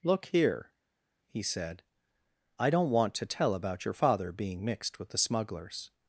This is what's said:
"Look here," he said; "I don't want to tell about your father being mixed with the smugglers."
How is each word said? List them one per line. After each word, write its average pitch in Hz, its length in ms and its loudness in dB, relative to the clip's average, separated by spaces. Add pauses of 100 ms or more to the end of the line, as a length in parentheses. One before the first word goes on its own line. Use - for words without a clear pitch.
"Look 185 220 2
here," 131 480 2 (540)
he 107 160 -4
said; 85 400 -6 (720)
"I 131 140 2
don't 170 180 2
want 117 240 4
to - 120 -6
tell 127 280 0
about 92 320 -4
your - 80 -2
father 98 400 2
being 95 320 -6
mixed - 340 -4
with 95 120 -10
the - 80 -4
smugglers." 98 720 -4 (180)